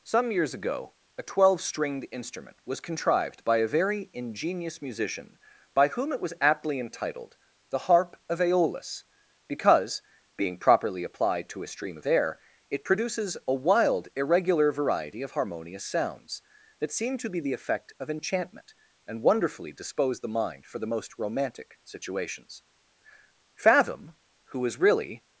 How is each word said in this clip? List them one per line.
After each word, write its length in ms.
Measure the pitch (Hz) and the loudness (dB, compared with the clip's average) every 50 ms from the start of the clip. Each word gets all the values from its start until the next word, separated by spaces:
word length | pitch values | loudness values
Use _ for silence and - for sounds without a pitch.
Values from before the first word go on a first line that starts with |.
| _ | _
Some 280 | - - 226 247 240 | 2 0 2 2 2
years 240 | 214 180 160 127 - | 0 0 0 0 -2
ago, 400 | 104 92 95 73 62 67 - _ _ _ _ _ | -4 -4 -2 -2 -4 -6 -10 _ _ _ _ _
a 60 | - - | -14 -12
twelve 380 | - - 196 190 190 190 160 | -4 4 6 6 6 6 2
stringed 460 | - - - 156 151 143 139 135 123 - | -4 -8 -4 -2 -2 -2 -2 -6 -8 -8
instrument 460 | - 127 117 - - - 69 - - _ _ | -10 -10 -10 -10 -12 -14 -14 -16 -20 _ _
was 140 | 123 127 - | -8 -8 -8
contrived 640 | - - 165 151 - 180 139 101 80 71 - - _ | -6 -8 -8 -2 2 2 2 2 0 -2 -8 -6 _
by 140 | 113 117 | 2 2
a 100 | 113 113 | 2 2
very 420 | 107 123 160 185 202 208 208 196 - - | 2 2 0 0 0 -2 -6 -8 -10 -10
ingenious 680 | 123 123 120 110 104 151 170 185 180 170 165 - - | -10 -8 -8 -8 -6 -6 -4 -4 -4 -6 -8 -8 -8
musician, 560 | 143 135 110 107 110 92 - - 71 - _ _ _ - - _ _ _ _ | -10 -10 -4 -4 -4 -4 -4 -8 -12 -16 _ _ _ -20 -20 _ _ _ _
by 140 | 135 143 147 | 4 4 4
whom 220 | - 240 269 311 | 4 -2 -4 -2
it 80 | 311 233 | -2 -4
was 140 | 185 160 170 - | -4 -6 -2 2
aptly 380 | 143 147 156 - - 156 143 131 | 4 4 4 4 -2 -6 -4 -4
entitled 580 | 120 113 - - 110 85 - 62 60 - - _ _ _ _ _ _ _ | -6 -8 -6 -6 -6 -6 -6 -8 -12 -14 -18 _ _ _ _ _ _ _
the 160 | - 135 - | -6 -4 4
"Harp 340 | - 175 170 185 180 - _ _ | 6 4 4 4 0 -10 _ _
of 140 | - 175 165 | -6 0 0
Aeolus," 600 | 180 175 180 180 170 135 87 - - - - - _ _ _ _ _ _ _ _ _ | 2 4 4 4 4 2 0 -4 -10 -12 -14 -14 _ _ _ _ _ _ _ _ _
because, 540 | - 143 - - 202 165 107 95 110 - - _ _ _ _ _ _ _ | -10 -8 2 6 6 6 6 4 -2 -8 -10 _ _ _ _ _ _ _
being 200 | - 101 90 90 | -2 -2 -2 -2
properly 460 | 90 - 131 120 113 - 107 92 92 87 | 2 6 6 6 6 6 -2 -2 -4 -6
applied 460 | - - - 117 101 90 90 85 - | -6 -2 0 0 0 0 -2 -4 -6
to 120 | - 98 | -10 -10
a 60 | 87 | -10
stream 320 | - - - 101 98 82 76 | -10 -8 -8 -8 -8 -8 -6
of 80 | - | 0
air, 320 | 139 160 151 92 80 80 _ _ _ _ _ _ _ | 2 2 2 2 0 -4 _ _ _ _ _ _ _
it 120 | 143 139 _ | -8 -6 _
produces 540 | - 190 185 233 233 - 226 214 185 - - _ | -2 0 0 0 -4 -4 -4 -4 -6 -6 -6 _
a 60 | - 135 | -2 -4
wild 560 | 131 131 160 196 233 220 147 104 92 87 - _ | 0 2 4 4 4 4 4 2 0 -2 -6 _
irregular 560 | 135 139 139 165 190 180 175 180 156 151 147 | -4 2 2 2 2 4 2 4 4 4 4
variety 500 | 135 139 147 131 98 82 78 76 82 113 | 4 2 0 2 0 0 -2 -6 -8 -8
of 100 | 135 131 | -10 -4
harmonious 540 | - 151 127 101 85 82 82 85 90 98 - | -2 -2 -2 -2 -4 -8 -8 -10 -12 -10 -10
sounds, 560 | - - 170 143 101 73 57 55 - - - _ _ _ - - _ _ _ | -4 -2 -2 -2 -2 -6 -10 _ -14 -14 -14 _ _ _ -20 -20 _ _ _
that 120 | 156 151 | -6 -4
seem 280 | - - 226 254 269 247 | -2 -4 -2 -2 -4 -4
to 100 | - 220 | -6 -4
be 100 | 175 175 | -4 -2
the 140 | 143 139 131 | -2 -2 -4
effect 400 | 117 - - 113 104 _ - - _ | -4 -2 -2 -2 -2 _ -14 -12 _
of 100 | 131 139 | -8 -6
enchantment, 640 | 156 156 - - - 180 175 180 - - - - - _ _ _ _ _ _ | -6 -6 -4 -2 -2 -2 -2 -6 -12 -20 -20 -20 -20 _ _ _ _ _ _
and 160 | - 113 113 | -10 -10 2
wonderfully 500 | 113 160 214 226 185 - - - 87 78 | 4 4 4 4 2 -2 -2 -6 -12 -12
dispose 500 | 76 - 92 - - - 139 131 123 - | -10 -10 -14 -6 -2 0 0 0 0 -4
the 60 | - | -6
mind 380 | 110 110 113 110 90 73 69 _ | -4 -2 -2 -2 -2 -6 -10 _
for 140 | - - 117 | -12 -8 -8
the 80 | 110 | -4
most 320 | 110 117 110 101 - - - | -4 -4 -4 -6 -8 -8 -6
romantic 600 | 110 104 113 131 139 127 - - - _ - _ _ | -6 -4 -2 -4 -4 -4 -6 -12 -16 _ -20 _ _
situations. 800 | - - 90 - 95 92 98 90 82 - - 60 _ - - _ _ _ _ _ _ _ _ _ - - - _ _ _ _ _ _ _ - - | -16 -14 -12 -10 -6 -4 -4 -4 -4 -8 -12 -14 _ -20 -20 _ _ _ _ _ _ _ _ _ -20 -20 -20 _ _ _ _ _ _ _ 4 4
Fathom, 500 | 226 247 285 - - - - - 160 - _ _ _ _ _ _ | 6 6 6 4 0 -4 -10 -12 -20 -20 _ _ _ _ _ _
who 160 | - - 127 | -10 -6 -2
was 180 | 123 120 104 120 | -2 -2 0 4
really 440 | 165 202 185 104 69 71 110 117 _ _ _ _ | 4 4 4 4 0 -6 -10 -16 _ _ _ _